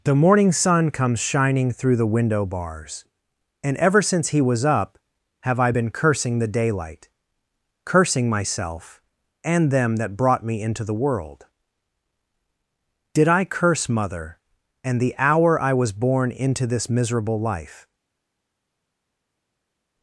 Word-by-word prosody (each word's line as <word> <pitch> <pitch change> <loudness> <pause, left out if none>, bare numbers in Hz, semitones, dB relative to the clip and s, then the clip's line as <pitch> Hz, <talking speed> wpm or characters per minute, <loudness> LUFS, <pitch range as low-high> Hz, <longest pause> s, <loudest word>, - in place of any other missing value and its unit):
The 140 -2 +2
morning 190 +6 +6
sun 170 -2 +3
comes 125 -5 -1
shining 135 -2 +1
through 125 +2 0
the 115 -2 0
window 110 -2 0
bars; 80 -5 -10 0.6
and 140 -1 -2
ever 210 +2 +5
since 170 -3 0
he 150 -1 +1
was 125 0 0
up 140 -11 0 0.4
have 125 0 -2
I 125 -1 +3
been 120 -2 -1
cursing 125 -4 0
the 115 - -1
daylight, 100 -8 -4 0.7
cursing 150 -10 +2
myself, 95 -6 -5 0.4
and 165 -3 +1
them 120 -4 +1
that 110 -3 -5
brought 130 0 +1
me 115 -2 -5
into 115 0 -5
the 110 0 -5
world. 105 - -4 1.7
Did 155 0 +4
I 175 +3 +4
curse 175 -5 0
mother, 90 -8 -5 0.5
and 125 -2 -2
the 125 -1 -2
hour 160 +4 +4
I 135 0 +1
was 125 -3 0
born 125 +4 -1
into 130 +2 -2
this 120 0 -3
miserable 115 -2 -2
life? 105 -9 -7
125 Hz, 135 wpm, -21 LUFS, 110-140 Hz, 1.7 s, morning